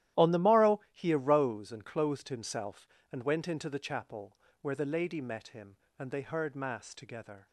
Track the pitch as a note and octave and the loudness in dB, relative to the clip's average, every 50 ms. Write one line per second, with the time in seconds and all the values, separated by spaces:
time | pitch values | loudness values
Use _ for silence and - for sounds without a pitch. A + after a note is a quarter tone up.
0 | _ _ _ - E3+ E3 E3+ F3 F3 G#3 A3+ A3+ A3 G#3+ G#3 G#3 - _ _ - | _ _ _ 6 6 6 6 4 6 6 8 8 8 6 4 2 -4 _ _ -4
1 | - E3+ D#3 C#3+ B2+ C#3 D3 D3+ C#3+ B2 A2 G#2 G#2 G2+ A#2+ A2 - - - E3 | 0 0 2 2 4 4 6 6 6 2 0 -4 -10 -12 -12 -12 -12 -8 -2 -2
2 | D3+ D3+ C#3+ C3 - - C#3 A#2 A2 - - A#2+ G2+ G2+ - - - _ _ _ | 0 0 -2 -6 -6 -10 -10 -8 -8 -6 -6 -6 -6 -6 -10 -12 -20 _ _ _
3 | _ _ - C3+ A2+ C#3 D3+ E3 D#3+ F3 E3 D3 - D#3 C3+ C#3 - - C#3+ A#2+ | _ _ -12 -6 -2 -2 -2 -2 -2 -6 -6 -6 -6 -6 -8 -8 -6 -6 -6 -6
4 | G#2 _ - G#2+ G2+ G2 _ _ _ _ _ _ - D3 C#3 C#3 D3 C#3 D3+ E3 | -6 _ -12 -12 -12 -14 _ _ _ _ _ _ -6 -6 -4 -4 -4 -2 -2 -2
5 | F3 F3 E3+ D#3 C3 A#2+ A2+ A2 - - - A#2 G#2 G2+ G2 _ _ _ _ - | -2 -4 -4 -6 -6 -6 -8 -8 -10 -14 -18 -18 -18 -18 -20 _ _ _ _ -12
6 | C#3 B2+ C#3+ C#3 C3+ - D#3+ D#3+ D#3 D3+ C3 C#3 C#3 C3+ A#2+ G#2 - - - - | -10 -6 -6 -8 -6 -4 -4 -4 -4 -4 -6 -6 -6 -6 -6 -8 -10 -16 -18 -18
7 | C#3 G#2+ A#2+ A2+ G#2 - G2+ G2 G2 _ | -16 -14 -14 -14 -14 -14 -18 -20 -20 _